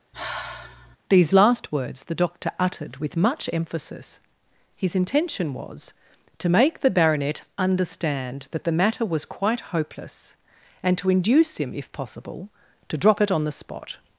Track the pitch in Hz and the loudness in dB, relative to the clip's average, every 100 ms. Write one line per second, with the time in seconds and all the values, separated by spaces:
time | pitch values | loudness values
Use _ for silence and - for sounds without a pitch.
0 | _ - - - - - - - - - | _ -10 -8 -8 -10 -14 -16 -20 -20 -20
1 | _ 190 170 190 214 247 - 143 123 - | _ 6 8 6 6 4 -2 -4 -4 -8
2 | - 165 175 _ - - 185 - - 131 | -8 -2 -2 _ -8 0 -2 -2 -12 -6
3 | 147 165 202 311 - 165 165 165 - - | -4 0 0 0 -4 -4 -4 -6 -6 -8
4 | - - _ _ _ _ _ _ 180 185 | -10 -12 _ _ _ _ _ _ -2 0
5 | 185 285 339 - 160 127 - 143 - _ | 2 0 0 -2 -4 -4 -10 -12 -14 _
6 | _ _ _ _ 175 185 294 - 269 180 | _ _ _ _ 2 4 4 2 2 4
7 | 160 151 139 156 - - 190 185 180 - | 2 2 -2 -4 -10 -2 0 2 0 -2
8 | 160 139 127 135 - 160 - 160 196 - | -2 -2 -6 -8 -6 -4 -2 2 0 0
9 | 208 160 - - 202 233 - 165 151 - | -2 -2 -4 -4 -2 -2 -2 -4 -2 -8
10 | 156 - - - _ _ _ _ 185 180 | -12 -12 -14 -16 _ _ _ _ 0 2
11 | 185 185 180 277 320 - 131 - - - | 2 2 4 4 4 -2 -6 -6 -10 -8
12 | 127 - - 117 202 _ _ _ _ 143 | -8 -8 -10 -10 -12 _ _ _ _ 2
13 | 190 208 208 165 151 - - - - - | 4 4 2 0 0 -4 -8 -12 -12 -18
14 | _ | _